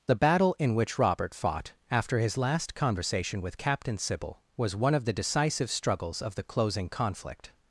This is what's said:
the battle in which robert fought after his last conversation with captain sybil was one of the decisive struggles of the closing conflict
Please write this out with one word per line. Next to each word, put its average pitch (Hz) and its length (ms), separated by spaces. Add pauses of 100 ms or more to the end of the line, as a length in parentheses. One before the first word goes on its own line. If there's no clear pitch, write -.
the 123 80
battle 175 420
in 127 180
which 113 220
robert 90 360
fought 82 400 (160)
after 120 300
his 110 180
last 135 360
conversation 101 680
with 90 160
captain 139 400
sybil - 420 (180)
was 107 180
one 131 200
of 127 100
the 113 80
decisive 139 560
struggles 85 520
of 110 140
the 101 80
closing 104 460
conflict - 640 (200)